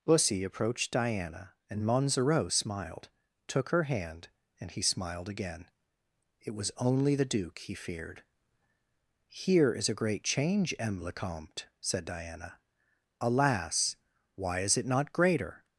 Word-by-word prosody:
Bussy 155 Hz, -12 st, +5 dB
approached 110 Hz, +5 st, -2 dB
Diana, 95 Hz, -, -3 dB, 0.2 s
and 105 Hz, 0 st, -5 dB
Monsoreau 135 Hz, +5 st, +3 dB
smiled; 100 Hz, -3 st, -1 dB, 0.4 s
took 135 Hz, -, -1 dB
her 170 Hz, +1 st, +3 dB
hand, 85 Hz, -, -5 dB, 0.3 s
and -, -, -11 dB
he -, -, -8 dB
smiled 85 Hz, +3 st, 0 dB
again. 90 Hz, -4 st, -8 dB, 0.7 s
It -, -, -9 dB
was 100 Hz, -2 st, -3 dB
only 135 Hz, +3 st, +3 dB
the 140 Hz, -1 st, +2 dB
duke 105 Hz, -10 st, -3 dB
he -, -, -9 dB
feared. 85 Hz, +1 st, -10 dB, 1.0 s
"Here 175 Hz, -6 st, +4 dB
is -, -, +1 dB
a -, -, 0 dB
great 105 Hz, -3 st, -3 dB
change, 175 Hz, +5 st, +2 dB
M. 100 Hz, -6 st, -4 dB
le 90 Hz, +1 st, -7 dB
Comte," 80 Hz, -4 st, -9 dB
said -, -, -2 dB
Diana. 85 Hz, -1 st, -10 dB, 0.6 s
"Alas! 120 Hz, -, +3 dB, 0.4 s
why 90 Hz, -1 st, -3 dB
is 100 Hz, +1 st, +5 dB
it -, -, -2 dB
not 130 Hz, +3 st, 0 dB
greater!" 170 Hz, 0 st, +2 dB
110 Hz, 135 wpm, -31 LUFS, 90-140 Hz, 1.0 s, Bussy